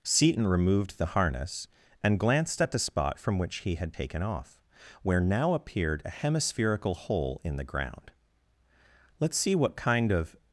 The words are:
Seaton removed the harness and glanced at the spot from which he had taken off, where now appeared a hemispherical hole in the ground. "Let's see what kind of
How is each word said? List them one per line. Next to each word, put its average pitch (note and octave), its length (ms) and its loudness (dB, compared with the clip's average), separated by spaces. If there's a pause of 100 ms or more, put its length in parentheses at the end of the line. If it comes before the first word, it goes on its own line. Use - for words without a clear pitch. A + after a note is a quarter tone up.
Seaton D3 440 2
removed F#2 500 2
the E2 100 -2
harness D2+ 600 -2 (360)
and G#2 160 2
glanced C3+ 420 0
at - 100 0
the A#2+ 80 -2
spot - 400 -2
from G2+ 180 -2
which F2+ 200 -4
he F2+ 180 -4
had D#2+ 180 -6
taken D#2+ 320 -6
off, F#2+ 400 -8 (400)
where F2+ 180 4
now A#2 340 2
appeared D#2+ 500 -2
a - 60 -8
hemispherical A2 840 -2
hole C#2 480 -4
in D2 140 -4
the C#2 80 -6
ground. C2+ 480 -8 (1040)
"Let's D#3 200 -2
see F#3+ 180 2
what C#3+ 180 2
kind A#2 380 2
of E2 240 0 (160)